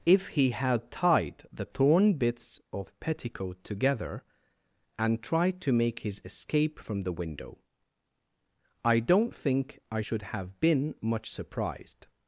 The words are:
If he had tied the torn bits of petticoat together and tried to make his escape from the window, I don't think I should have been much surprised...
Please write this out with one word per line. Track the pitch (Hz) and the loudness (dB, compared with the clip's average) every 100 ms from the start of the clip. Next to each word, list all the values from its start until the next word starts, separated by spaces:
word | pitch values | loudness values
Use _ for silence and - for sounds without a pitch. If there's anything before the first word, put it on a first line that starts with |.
If | - 185 - | 6 4 4
he | 147 131 | 0 0
had | 110 127 120 - | 2 0 0 -4
tied | - 180 143 80 - - | 0 2 4 2 -8 -18
the | - | -10
torn | 101 - 139 170 208 | -8 2 4 6 4
bits | 151 120 120 - - _ | 4 0 -2 -10 -12 _
of | 101 95 _ | -8 -8 _
petticoat | - 160 117 - 95 90 | -6 -4 -6 -6 -8 -8
together | - 104 131 127 76 101 _ _ _ _ _ _ _ - | -8 -2 0 0 -4 -6 _ _ _ _ _ _ _ -2
and | 113 113 | 0 0
tried | - 165 180 185 | 0 0 0 0
to | - | 0
make | 120 117 - | 2 2 -2
his | 107 98 | -6 -6
escape | - - - 151 156 - | -8 -10 -2 0 0 -4
from | - 101 | -6 -4
the | 92 | -2
window, | 85 85 69 64 62 _ _ _ _ _ _ _ _ _ _ _ _ | -4 -4 -6 -10 -14 _ _ _ _ _ _ _ _ _ _ _ _
I | 117 117 | 2 2
don't | 117 185 233 | 4 4 2
think | - 139 131 135 - _ | -2 0 0 -2 -10 _
I | 110 | -4
should | 107 110 | -2 -4
have | - 104 92 - | -4 -6 -8 0
been | 165 147 147 - | 2 2 0 -2
much | 113 113 - | -2 -2 -4
surprised... | - - - 98 69 - - - _ | -8 -6 -4 -4 -4 -12 -16 -18 _